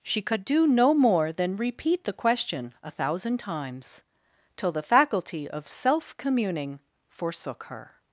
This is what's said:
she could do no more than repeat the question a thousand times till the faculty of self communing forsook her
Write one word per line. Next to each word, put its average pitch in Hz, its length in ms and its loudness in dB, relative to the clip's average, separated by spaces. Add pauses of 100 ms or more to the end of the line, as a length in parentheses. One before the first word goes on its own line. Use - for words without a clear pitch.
she - 180 -4
could 202 220 -4
do 320 240 2
no 254 260 6
more 196 380 4
than 180 260 -2
repeat 247 460 -2
the 202 100 -4
question 151 600 -2 (100)
a 156 80 -10
thousand 185 500 -2
times 135 640 -8 (540)
till 180 140 0
the 151 120 -4
faculty 202 680 2
of 147 180 -10
self - 500 -2
communing 180 640 -2 (280)
forsook - 580 -8
her 113 340 -14 (140)